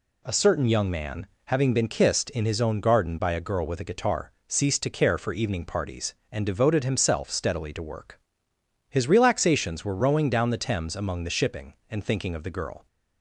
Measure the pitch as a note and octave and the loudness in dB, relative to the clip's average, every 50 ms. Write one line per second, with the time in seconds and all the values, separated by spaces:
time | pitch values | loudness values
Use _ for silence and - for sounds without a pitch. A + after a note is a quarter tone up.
0 | _ _ _ _ _ - - - - G3+ F3 D3 C3+ A2+ A2+ G#2+ G2+ F#2+ F2 D#2 | _ _ _ _ _ -6 -4 4 4 4 4 6 4 4 4 4 2 0 -2 -2
1 | D2+ D2 C2+ E2+ F#2+ _ _ _ _ - C3 C3 C#3 C3 A2+ A#2 A2+ A2 - - | -4 -6 -8 -10 -12 _ _ _ _ -2 0 2 2 4 4 2 2 0 2 4
2 | G3+ A2+ - - - - - B2 G#2+ A2+ G#2+ G2+ A#2+ A2+ G#2+ G#2 F#2 A2+ A#2 A2+ | 4 4 4 0 -4 -4 -2 -2 0 0 2 2 0 0 0 2 4 4 4 4
3 | F2+ E2 E2 D#2+ F#2+ F2+ E2+ E2 E2+ - G2+ F2+ D#2+ D2+ E2+ D#2+ F2 - - - | 4 0 -2 0 0 0 0 -2 -4 -2 -2 -2 -2 -2 -4 -6 -6 -8 -8 -2
4 | - G#2+ E2+ - - - _ _ _ _ - - C#3 C#3+ - - - B2+ - - | 0 0 0 0 -4 -10 _ _ _ _ -2 0 0 0 0 -2 -4 -6 0 2
5 | D#3 A#2 F2 D#2+ - A2 D#2+ F2+ A2+ G2+ G2 F2 E2 - - E2+ D2 C#2 B1+ B1 | 2 2 2 0 -2 -6 -4 -2 -2 -2 -2 -4 -6 -4 -4 -6 -6 -6 -10 -10
6 | - - - _ _ _ - A2 G#2+ G#2 F#2+ F#2+ B2+ D3+ E3 D#3 A#2 C3 C3+ A#2+ | -10 -10 -10 _ _ _ -6 -4 -2 -2 2 4 4 4 4 2 0 0 -2 0
7 | - - F#2+ C#2+ C#2 - - - - A2 F2+ D#2+ D#2+ D2+ D2+ - E2 D2+ C#2 - | 0 0 0 -2 -2 -8 -8 -4 -2 -2 -2 -2 -6 -8 -8 -10 -10 -10 -12 -14
8 | - - - _ _ _ _ _ _ _ _ _ _ _ _ _ _ _ - C3+ | -14 -20 -20 _ _ _ _ _ _ _ _ _ _ _ _ _ _ _ -2 -2
9 | A#2+ B2+ F3+ A#3 B3 B3 - - - F3 D3+ - - F2+ E2 E2 - G#2 F#2+ F#2+ | 2 4 6 6 6 4 4 2 2 2 2 2 0 -4 -6 -6 -4 -6 -2 0
10 | B2 C3+ D3 D#3 D#3 C3+ A#2+ A2+ A#2 A#2+ A#2 G#2 - - A2+ F2 D#2+ E2 E2+ G2 | 2 2 2 2 2 2 2 2 2 0 -2 -2 -2 -2 -2 -2 -2 -6 -6 -4
11 | G2+ G2 F2+ F2+ E2+ E2+ - - C#3 A#2+ - D#2+ C#2 C#2 - _ _ _ A2+ G#2 | -4 -4 -4 -4 -4 -4 -2 -2 -2 -2 -2 -8 -14 -16 -20 _ _ _ -8 -6
12 | - - A2+ G2 - F#2+ E2+ D#2+ D#2 F#2+ E2 F#2 D#2+ A#1+ - - _ _ _ _ | -2 -2 -2 -2 -2 -4 -6 -6 -8 -6 -6 -6 -6 -6 -10 -14 _ _ _ _
13 | _ _ _ _ | _ _ _ _